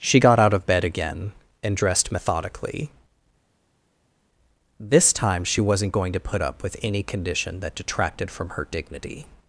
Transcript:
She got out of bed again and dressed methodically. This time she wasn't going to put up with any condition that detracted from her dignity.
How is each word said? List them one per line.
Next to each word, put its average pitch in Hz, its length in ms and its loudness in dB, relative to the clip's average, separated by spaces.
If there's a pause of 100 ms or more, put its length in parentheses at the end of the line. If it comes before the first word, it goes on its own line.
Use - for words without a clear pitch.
She - 160 6
got 120 200 8
out 107 120 6
of 98 160 0
bed 90 200 2
again 85 480 -6 (280)
and 101 140 -2
dressed 92 340 0
methodically. - 800 -4 (1900)
This 131 320 4
time 90 320 0
she - 160 0
wasn't 101 320 2
going 92 220 0
to 92 60 -2
put 95 220 -4
up 67 220 -6
with 95 180 -6
any 101 220 -2
condition 87 560 -4
that 90 160 -8
detracted - 560 -4
from 90 180 -8
her - 180 -6
dignity. - 600 -10 (180)